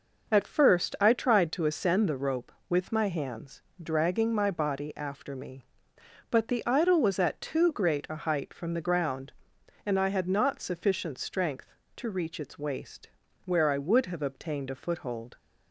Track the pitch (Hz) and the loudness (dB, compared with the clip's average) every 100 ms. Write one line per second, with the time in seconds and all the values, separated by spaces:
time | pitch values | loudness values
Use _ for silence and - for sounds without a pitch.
0 | _ _ _ 208 - - 277 175 - - | _ _ _ 2 2 4 6 6 0 2
1 | 208 247 269 214 165 - 156 - 180 190 | 2 4 4 4 2 0 -2 0 0 2
2 | 202 135 139 131 - _ _ 175 180 220 | 2 0 -2 -2 -6 _ _ -2 0 -2
3 | 208 165 135 113 135 - _ - 160 156 | -2 -2 -4 -6 -12 -20 _ -14 -2 0
4 | 165 185 226 220 202 180 151 139 147 - | 0 0 0 0 0 0 -2 -2 -6 -6
5 | 147 135 - 135 131 131 - _ _ _ | -8 -8 -10 -10 -10 -14 -20 _ _ _
6 | - - _ 226 220 240 - 269 339 349 | -20 -20 _ 0 2 -2 2 2 4 4
7 | 220 190 180 - - 311 349 - 175 147 | 4 2 0 0 -4 2 2 4 0 0
8 | - 156 - 147 - - 170 170 165 180 | -4 -6 -2 -2 -4 -6 -4 -2 0 0
9 | 160 135 135 - _ _ _ _ - 190 | 0 -4 -8 -18 _ _ _ _ -2 0
10 | 190 196 180 190 262 - - 180 208 185 | 2 0 0 2 0 -2 -8 -2 0 0
11 | 170 127 - - 175 135 - _ _ - | -6 -8 -6 -2 -2 -4 -14 _ _ -8
12 | 233 185 160 - 147 - 147 127 127 - | -6 -4 -4 -6 -10 -6 -4 -4 -8 -18
13 | - _ _ _ - 175 156 143 143 240 | -20 _ _ _ -2 2 2 0 2 2
14 | 254 170 139 - 165 147 135 135 - 170 | 2 -4 -4 -4 -6 -4 -4 -6 -6 -4
15 | 135 117 117 - _ _ _ | -4 -6 -8 -18 _ _ _